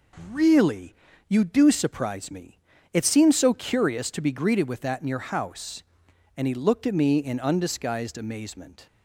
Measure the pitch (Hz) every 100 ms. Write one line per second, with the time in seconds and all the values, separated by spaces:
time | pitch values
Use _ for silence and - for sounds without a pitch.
0 | _ - 170 262 320 311 175 101 92 _
1 | _ _ _ 202 180 269 294 - 156 -
2 | 110 98 - 95 87 _ _ _ _ 175
3 | - 277 320 - 262 - - 254 175 117
4 | 127 - 147 127 175 220 135 123 135 127
5 | 135 131 - 185 95 - - - _ _
6 | _ _ _ - 131 123 156 233 247 185
7 | 143 143 139 123 135 175 175 - 127 117
8 | 117 120 110 110 107 - 85 85 - _